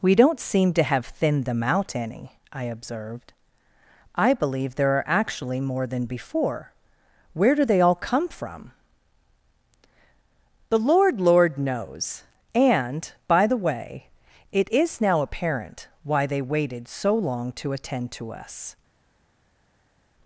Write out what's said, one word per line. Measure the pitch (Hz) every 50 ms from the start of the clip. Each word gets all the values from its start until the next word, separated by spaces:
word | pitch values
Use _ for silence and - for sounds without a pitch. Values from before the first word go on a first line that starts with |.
"We | - 185 190
don't | 185 247 311 320 -
seem | - - - 190 185 185 156
to | 170 147
have | - 143 131 120
thinned | - - - 160 151 147 143 123
them | 123 120 117
out | 117 123 151 196 196 - -
any," | 123 117 110 - - - 131 _ _ _ _
I | - 139 127
observed. | 120 117 113 - - 120 110 107 110 117 120 _ - _ _ _ _ _ _ _ _ _ _ _ _ _ _ _ _ _
"I | - 185 240 277
believe | 254 156 139 131 131 135 131 127
there | - 139 139 139
are | 139 -
actually | - 160 196 214 - - - 139 127 127 131
more | 135 135 131 131 131
than | 117 127 123 123
before. | 117 127 120 - - - 320 294 160 117 - - - _ _ _ _ _ _ _ _ _ _ _ _ -
Where | 156 190 240 285
do | 285 285
they | 220 208 180
all | 175 175 175
come | - - - 240 277 349
from?" | 349 - - - 98 85 80 - - _ _ _ _ _ _ _ _ _ _ _ _ _ _ _ _ _ _ _ _ _ _ _ _ _ _ _ _ _ _ _ _ _ _ _ _ _ _ _ _
"The | 226 220
Lord | 220 262 320 370 392 381 277 196
Lord | 180 175 175 175 175 165 143 139
knows!" | 139 135 127 120 104 - - - - - - - - _ _ _ _ _ -
"And, | 233 269 262 208 143 123 120 135 160 - - - _ _
by | - 165 175 202
the | 214 254
way, | 233 185 165 131 117 - - - 127 _ _ _ _ _ _ _ - _ _
it | - - - -
is | 226 269 339 330 - -
now | 214 196 180 156
apparent | 143 - - - 180 165 147 120 98 - - - - _ _ _
why | _ 143 147 139 143
they | 135 139 139
waited | 135 123 151 151 151 131 127 120 120
so | - - - - 196 214
long | 226 202 139 123 120 120 123
to | - - - 143
attend | 135 135 - - 143 127 123 123 -
to | - 120 110
us. | 110 101 - - - - - - - _ _ _ _ _ _ _ _ _ _ _ _ _ _ _ _ _ _ _ _ _ _ _ _ _ _ _ _ _ _